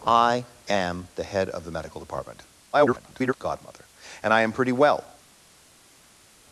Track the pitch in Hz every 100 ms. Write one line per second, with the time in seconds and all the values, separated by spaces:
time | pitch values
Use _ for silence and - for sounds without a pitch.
0 | - 117 120 123 123 - - 101 90 90
1 | 90 - 82 98 95 - 82 80 78 78
2 | 71 69 67 - - _ _ 143 143 123
3 | - - 131 - 87 69 - - - _
4 | - - 107 110 110 110 127 123 147 104
5 | - - _ _ _ _ _ _ _ _
6 | _ _ _ _ _